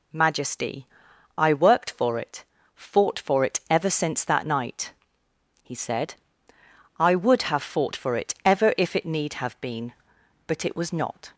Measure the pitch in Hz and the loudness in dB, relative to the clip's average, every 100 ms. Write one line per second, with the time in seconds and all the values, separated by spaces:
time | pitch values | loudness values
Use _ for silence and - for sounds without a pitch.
0 | _ 156 160 147 143 - 127 139 - _ | _ 0 2 2 -8 -6 -8 -8 -16 _
1 | _ _ _ - 156 147 180 247 - - | _ _ _ 0 2 6 6 4 0 -4
2 | 123 117 - - _ _ _ _ - 202 | -2 -2 -8 -16 _ _ _ _ 0 2
3 | 202 - - 135 131 - _ 165 190 - | 2 -2 0 0 2 -2 _ 0 2 -2
4 | 165 160 - 151 156 143 120 - - _ | -2 -4 0 -2 0 -4 -4 -10 -14 _
5 | _ _ _ _ _ _ _ 123 - 117 | _ _ _ _ _ _ _ -12 -6 -4
6 | - - _ _ _ _ _ - _ - | -4 -10 _ _ _ _ _ -20 _ 0
7 | 170 180 208 254 - 147 - 165 135 - | 2 4 4 2 2 -4 -2 -2 -2 -4
8 | 131 117 - - 190 196 220 - 175 180 | -4 -4 -4 0 2 4 2 2 -2 -2
9 | 165 160 151 - 127 - 131 113 120 _ | -4 -4 -6 -6 -8 -6 -10 -8 -10 _
10 | _ _ _ _ - 156 - - 170 165 | _ _ _ _ -6 -4 -4 -4 -4 -4
11 | 135 - - | -4 -8 -20